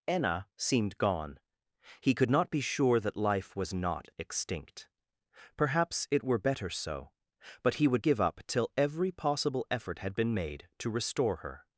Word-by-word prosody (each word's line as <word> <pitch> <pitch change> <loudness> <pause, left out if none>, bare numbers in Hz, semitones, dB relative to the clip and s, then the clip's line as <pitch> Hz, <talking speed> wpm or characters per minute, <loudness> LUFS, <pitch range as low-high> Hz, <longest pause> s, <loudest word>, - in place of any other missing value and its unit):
Enna 100 - 0
seemed 105 -7 +1
gone; 80 -9 -1 0.6
he 135 - +4
could 130 - +3
not 145 +7 +4
be 150 - 0
sure 125 -2 +4
that 105 -1 -2
life 100 -2 0
was 95 +1 -4
not 90 -2 -3
extinct. - - -6 0.7
Perhaps 160 +3 +2
it 145 - +2
were 125 -2 +2
better 135 -9 -1
so, 80 - -5 0.5
but - - +3
he 150 - +5
would 125 +2 +1
give 150 -3 +4
up - - +1
till - - 0
every 155 +7 +2
possible 145 -5 0
effort 110 -9 -3
had 95 0 -6
been 115 +1 +1
made 80 -4 -4
to 115 - -3
restore 120 +1 0
her. - - -12
120 Hz, 170 wpm, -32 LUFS, 95-145 Hz, 0.7 s, he